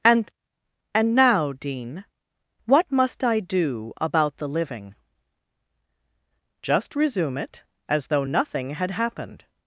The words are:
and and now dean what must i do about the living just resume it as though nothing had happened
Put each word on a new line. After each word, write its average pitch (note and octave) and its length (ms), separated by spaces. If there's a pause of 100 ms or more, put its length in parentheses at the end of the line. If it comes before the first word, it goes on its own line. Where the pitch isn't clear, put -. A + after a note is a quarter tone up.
and A#3 280 (640)
and A3+ 220
now G#3 380
dean C3+ 520 (600)
what C#4 260
must C4 320
i A3+ 160
do C#3+ 600
about D#3 360
the C#3+ 120
living B2+ 460 (1700)
just D#3+ 340
resume G3+ 400
it - 280 (220)
as D3+ 220
though C#3+ 160
nothing C#3 540
had F3+ 160
happened F#3+ 540 (200)